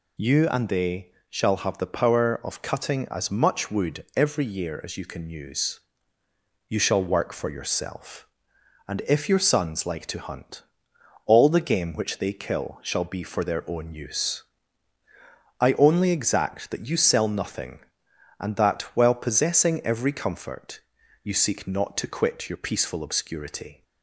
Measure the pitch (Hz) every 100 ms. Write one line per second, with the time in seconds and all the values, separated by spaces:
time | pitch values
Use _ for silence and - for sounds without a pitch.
0 | _ - 110 147 160 127 110 95 90 90
1 | - _ _ - 110 98 98 - 90 -
2 | 120 117 117 117 117 - - 120 - 135
3 | - - - 101 165 - - 104 87 76
4 | - - 147 147 127 95 85 76 87 -
5 | 87 - 82 80 69 71 - - _ _
6 | _ _ _ _ _ _ _ 107 - 101
7 | 92 90 - - 80 69 - - - -
8 | - - _ _ _ _ _ _ - 98
9 | - 147 - 95 - 113 82 80 85 82
10 | - 85 - 65 - - _ _ _ _
11 | - - - 113 147 170 147 101 85 78
12 | - - 98 - - 85 67 - - 92
13 | 85 92 80 - 85 82 - 82 80 78
14 | 69 - - - _ _ _ _ _ _
15 | _ - - - _ _ 127 - 147 175
16 | 185 170 - 98 76 - - - 113 -
17 | - 120 110 104 - - 64 62 _ _
18 | _ _ _ _ 104 101 104 - - -
19 | 120 123 - 110 160 170 170 165 - 113
20 | 131 143 98 85 - 64 - - _ _
21 | _ _ 104 101 - 95 - 98 101 -
22 | - - 98 - - 85 - 104 - 82
23 | 76 - - 80 73 - 76 73 _ _